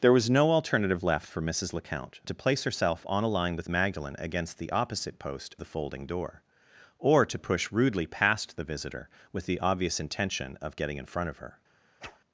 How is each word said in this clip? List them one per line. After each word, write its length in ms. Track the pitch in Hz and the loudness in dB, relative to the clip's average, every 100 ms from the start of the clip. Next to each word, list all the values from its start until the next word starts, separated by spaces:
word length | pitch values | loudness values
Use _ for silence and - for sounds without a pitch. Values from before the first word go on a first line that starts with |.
There 120 | 123 | 8
was 180 | 127 113 | 8 6
no 200 | 131 156 | 4 6
alternative 520 | 160 - 113 98 90 | 4 2 0 2 2
left 240 | 90 78 - | 2 0 -2
for 140 | 87 | -4
Missus 320 | 82 - 90 | -2 -2 -4
Lecount 480 | 85 - 73 67 - - | -6 -6 -8 -8 -14 -10
to 60 | |
place 300 | 95 131 135 | -2 0 0
herself 400 | 131 - 90 82 - | -2 0 0 0 -2
on 160 | 98 | 0
a 60 | 113 | 0
line 260 | 101 87 | 0 0
with 160 | 82 82 | -2 -2
Magdalen 480 | 87 98 85 71 - | 0 0 -2 -8 -8
against 400 | 82 87 82 - | -4 -4 -4 -8
the 120 | 82 | -4
opposite 460 | 95 123 101 - - | -2 -2 -6 -8 -8
post 380 | 76 67 - - | -8 -8 -12 -14
the 80 | - | -8
folding 400 | 87 71 67 69 | -6 -6 -8 -6
door, 340 | 90 82 - _ _ _ - - _ | -6 -6 -10 _ _ _ -20 -20 _
or 280 | 143 151 113 | 6 6 6
to 120 | 92 | 0
push 320 | - 87 - | -2 -2 0
rudely 360 | 104 131 98 78 | 2 2 2 -4
past 500 | - 104 107 - - | 2 2 2 -4 -8
the 80 | |
visitor 460 | 78 73 71 67 71 - - | -6 -6 -6 -10 -14 -20 -10
with 140 | 98 | -8
the 160 | 90 87 | -2 0
obvious 400 | 90 95 87 - | 2 2 0 -2
intention 560 | 76 - 98 - 65 - | -6 -4 -4 -4 -8 -8
of 140 | 76 - | -10 -4
getting 200 | 76 71 | -4 -4
in 80 | |
front 240 | 65 87 85 | -6 -4 -4
of 80 | 71 | -6
her. 220 | - - _ _ _ _ - _ _ | -16 -16 _ _ _ _ -20 _ _